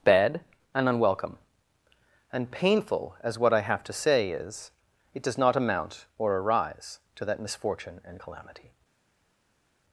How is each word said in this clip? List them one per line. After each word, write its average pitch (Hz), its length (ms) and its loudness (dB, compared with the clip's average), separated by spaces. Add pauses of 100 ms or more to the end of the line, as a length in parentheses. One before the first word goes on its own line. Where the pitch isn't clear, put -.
'Bad, 104 380 6 (320)
and 131 160 2
unwelcome, 98 480 0 (960)
and 123 160 -4
painful 180 720 0
as 113 160 -4
what 117 160 4
I 107 80 4
have 101 220 -2
to - 100 -12
say 120 380 2
is, 82 400 -8 (420)
it 139 80 -10
does 127 160 -4
not 127 180 4
amount 98 520 -2 (100)
or 104 200 0
arise 95 600 -2 (200)
to - 80 -8
that 104 140 -4
misfortune 98 640 -8
and 87 160 -18
calamity.' - 640 -18 (1120)